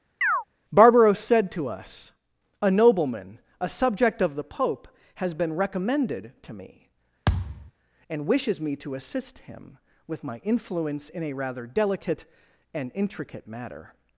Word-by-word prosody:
Barbaro 225 0 +10
said 215 -1 +2
to 155 -8 -4
us, - - -10 0.5
"A 200 - +4
nobleman, 155 - +3 0.2
a 180 - -2
subject 230 -3 +1
of 165 -6 0
the 150 - -5
Pope, 265 - -4 0.3
has 185 -4 -4
been 165 -1 -2
recommended 195 - -2
to - - -15
me, 95 -4 -18 1.2
and 150 -2 -6
wishes 240 - 0
me 150 -2 -3
to 145 -1 -10
assist 255 - -7
him - - -20 0.3
with 160 -2 -9
my 115 -5 -8
influence 170 -10 -3
in 170 +1 -9
a 145 -3 -5
rather 130 -3 -7
delicate 190 - -2 0.5
and 135 -6 -6
intricate 195 -7 -6
matter. 115 +1 -13
175 Hz, 135 wpm, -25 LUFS, 145-215 Hz, 1.2 s, Barbaro